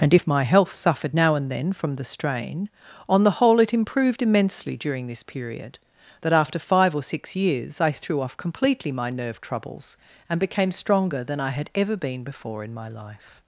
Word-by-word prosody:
And 155 +2 +7
if 180 - +8
my 140 -3 +2
health 190 +8 +5
suffered 155 -2 +1
now 160 -2 +5
and 140 -2 -3
then 160 +8 -2
from 160 -6 -4
the 135 0 -7
strain, 145 +8 -5 0.4
on 195 +2 +5
the 210 - +7
whole 230 -1 +7
it 225 -1 +4
improved 245 +2 +1
immensely 205 -5 +2
during 130 -4 -5
this 120 -1 -9
period; 120 -4 -10 0.4
that 165 0 0
after 155 +1 +3
five 185 0 +3
or 145 - -2
six 160 +6 -5
years 155 -7 -1
I 160 -2 +3
threw 145 +1 -4
off 130 -1 -6
completely 180 - -1
my 125 -1 -4
nerve 120 -4 -6
troubles, - - -9 0.3
and 170 0 -1
became 190 0 0
stronger 185 -9 0
than 145 +2 -5
I 135 0 -2
had 145 +2 -6
ever 200 +2 +1
been 130 -8 -6
before 110 -5 -10
in 115 +2 -11
my 110 -1 -11
life. 105 -2 -17
155 Hz, 200 wpm, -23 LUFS, 130-190 Hz, 0.4 s, if